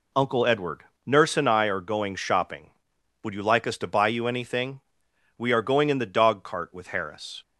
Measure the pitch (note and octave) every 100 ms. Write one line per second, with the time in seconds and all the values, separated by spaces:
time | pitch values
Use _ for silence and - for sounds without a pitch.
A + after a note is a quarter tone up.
0 | _ C3+ C3+ B2 A#2+ A2 F2 D2 - _
1 | - C#3+ D#3+ - C3+ A2 G#2+ G2 F2+ G#2+
2 | G2+ F#2 - G2 F2 D2 E2 _ _ _
3 | _ _ A2 G2 G2+ A#2 B2 - F#2 G#2
4 | G#2+ A#2 A#2 B2 A#2 B2 B2+ C3+ _ _
5 | _ _ _ _ A#2+ A#2 G#2+ C#3 D3+ C#3
6 | G#2+ A2+ A2+ G2+ - F2+ E2 F2+ F2 F#2+
7 | D#2 - - - _